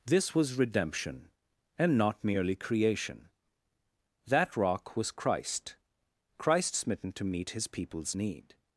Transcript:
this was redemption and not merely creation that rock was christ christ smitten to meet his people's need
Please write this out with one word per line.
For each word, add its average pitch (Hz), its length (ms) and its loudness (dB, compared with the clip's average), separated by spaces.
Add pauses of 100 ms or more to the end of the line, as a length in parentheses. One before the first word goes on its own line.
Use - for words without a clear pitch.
this 180 300 2
was 139 220 2
redemption 90 720 -2 (480)
and 156 200 4
not 107 260 2
merely 95 320 2
creation 107 720 -2 (960)
that 147 300 2
rock 95 400 0
was 110 160 -2
christ - 640 -4 (640)
christ 175 380 2
smitten 95 380 -4
to - 100 -6
meet 90 260 -2
his - 180 -6
people's 82 480 -6
need 95 420 -6 (220)